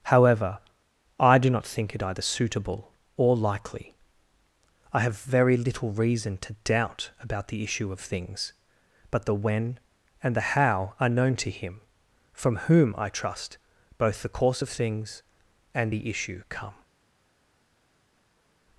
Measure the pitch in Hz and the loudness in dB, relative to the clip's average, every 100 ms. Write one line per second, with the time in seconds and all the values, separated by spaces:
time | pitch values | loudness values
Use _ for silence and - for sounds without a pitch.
0 | - 127 123 113 95 101 _ _ _ _ | 6 6 8 4 -2 -6 _ _ _ _
1 | _ - 127 131 127 120 - - 107 101 | _ 4 6 8 6 0 -4 -6 -6 -4
2 | 95 92 - - 117 104 98 - - _ | -6 -4 -6 -2 -2 -2 -6 -8 -12 _
3 | _ - 123 120 107 101 - - - _ | _ 0 2 4 0 -2 -8 -14 -16 _
4 | _ _ _ _ _ _ _ _ _ 131 | _ _ _ _ _ _ _ _ _ -2
5 | 120 107 127 127 127 123 123 - 117 104 | -2 -4 0 4 4 4 0 -4 -4 0
6 | 117 117 110 92 - 107 - 113 113 - | 0 0 -2 -8 -10 -8 0 0 0 -6
7 | - _ 117 104 - 107 107 - 104 92 | -14 _ -8 -8 -6 -8 -6 -6 -6 -8
8 | - 95 92 98 - _ _ _ _ _ | -6 -8 -6 -10 -10 _ _ _ _ _
9 | _ 117 - 104 107 107 117 127 _ _ | _ -4 0 0 0 0 -2 -6 _ _
10 | _ _ 135 113 - 143 139 98 95 - | _ _ -2 0 0 4 4 2 -4 -2
11 | 123 120 131 127 - - 90 101 _ _ | 0 2 2 0 -4 -6 -10 -12 _ _
12 | _ _ _ - 135 110 - 165 131 - | _ _ _ -2 -2 0 6 6 6 2
13 | 101 - 92 - - - _ _ _ _ | -6 -4 -6 -8 -14 -18 _ _ _ _
14 | 113 101 - - 127 127 131 - 117 107 | 0 0 -8 0 0 0 -6 -4 -4 -4
15 | 107 - _ _ _ _ _ 135 113 110 | -8 -14 _ _ _ _ _ -4 -2 -2
16 | 117 101 - 92 - - 101 - _ _ | -4 -6 -8 -12 -12 -12 -12 -16 _ _
17 | _ _ _ _ _ _ _ _ _ _ | _ _ _ _ _ _ _ _ _ _
18 | _ _ _ _ _ _ _ | _ _ _ _ _ _ _